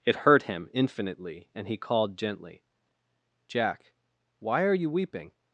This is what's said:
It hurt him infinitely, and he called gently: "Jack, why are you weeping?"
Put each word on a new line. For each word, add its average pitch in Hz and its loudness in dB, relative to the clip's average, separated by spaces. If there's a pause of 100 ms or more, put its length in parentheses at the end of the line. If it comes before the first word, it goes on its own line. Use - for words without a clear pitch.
It 120 2
hurt 147 6
him 87 -6
infinitely, 90 -4
and 98 -10
he 110 -4
called 107 0
gently: 92 -8 (840)
"Jack, 110 -2 (460)
why 113 0
are 196 2
you 170 -2
weeping?" 147 -4 (220)